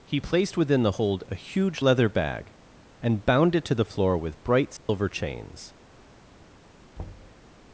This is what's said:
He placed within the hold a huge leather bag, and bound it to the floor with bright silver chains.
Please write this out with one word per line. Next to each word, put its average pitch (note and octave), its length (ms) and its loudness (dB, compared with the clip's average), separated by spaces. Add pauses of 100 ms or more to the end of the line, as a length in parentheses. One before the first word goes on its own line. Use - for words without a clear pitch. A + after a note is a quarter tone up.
He C#3+ 160 -4
placed F3+ 380 0
within C#3 260 2
the G#2 100 2
hold G2+ 360 -2
a - 60 -6
huge F#3+ 480 -4
leather B2+ 300 4
bag, C#2+ 440 -4 (480)
and A2+ 240 0
bound D#3+ 300 4
it D#3+ 100 0
to - 80 -2
the A2+ 120 2
floor F#2+ 320 0
with D#2+ 260 -6
bright B2+ 300 0
silver G2+ 340 -2
chains. B1 680 -10 (2000)